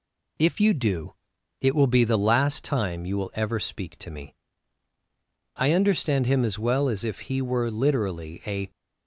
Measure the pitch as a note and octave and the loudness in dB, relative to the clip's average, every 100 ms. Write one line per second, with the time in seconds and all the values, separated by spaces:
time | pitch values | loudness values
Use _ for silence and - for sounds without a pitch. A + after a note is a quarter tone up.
0 | _ _ _ _ D#3 - G#3+ D#3 A2+ F2+ | _ _ _ _ 0 4 2 4 0 -2
1 | F#2 _ _ _ _ _ C3+ D3+ C#3 B2 | -6 _ _ _ _ _ 0 2 4 4
2 | A2+ A2 G2+ A#2+ C#3+ - - C3+ G2 F2 | 4 2 4 2 2 -2 -4 -2 -2 -4
3 | F2 G2+ F#2+ - G#2+ A2+ - - F2 - | -2 -2 -2 -4 -2 -2 -4 -6 -10 -10
4 | - D2+ C#2+ _ _ _ _ _ _ _ | -10 -10 -12 _ _ _ _ _ _ _
5 | _ _ _ _ _ - C3+ F3 G3+ F#3 | _ _ _ _ _ -2 0 2 2 0
6 | - C#3 A#2+ C3+ A#2 G#2 A2+ C3+ C#3+ G#2 | 0 0 2 2 0 0 0 0 0 0
7 | A2 - - C3+ B2+ B2 A#2+ A2 C#3 C3+ | -4 -6 -6 -4 -2 -2 -2 0 2 2
8 | G2+ E2+ D#2+ E2 - G2 G2 _ _ _ | -2 -4 -8 -10 -6 -6 -6 _ _ _